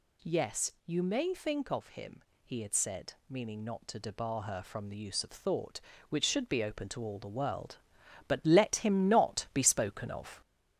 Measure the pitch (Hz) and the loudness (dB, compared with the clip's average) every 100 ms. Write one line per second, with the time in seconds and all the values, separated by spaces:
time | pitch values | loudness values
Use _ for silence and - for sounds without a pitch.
0 | _ _ 165 160 117 - - _ - 170 | _ _ 0 0 0 -2 -6 _ -4 -2
1 | 180 220 349 359 320 294 262 123 - - | 0 0 -2 -2 -2 -2 -2 -4 -4 -14
2 | 107 - _ _ _ 123 104 - - 95 | -14 -16 _ _ _ -8 -2 -2 -2 -6
3 | - - _ 131 113 107 110 117 - 110 | -12 -18 _ -8 -8 -8 -8 -10 -10 -10
4 | 107 101 117 113 104 95 - 110 101 104 | -10 -6 -4 -4 -4 -8 -6 -8 -8 -8
5 | 104 - - - 196 156 - - - - | -6 -6 -8 -4 0 0 -2 -14 -18 -20
6 | - 156 - 285 247 131 107 - 98 - | -6 0 2 0 0 0 0 -4 -8 -6
7 | 113 101 101 107 139 92 - - _ _ | -6 -6 -6 -4 -2 -4 -8 -16 _ _
8 | - - - 135 156 175 220 - 220 196 | -20 -20 -4 0 8 8 8 2 2 4
9 | 190 226 - - - 147 131 - 107 - | 6 6 6 0 -2 2 4 4 0 -4
10 | - 69 - - _ _ _ | -8 -8 -10 -18 _ _ _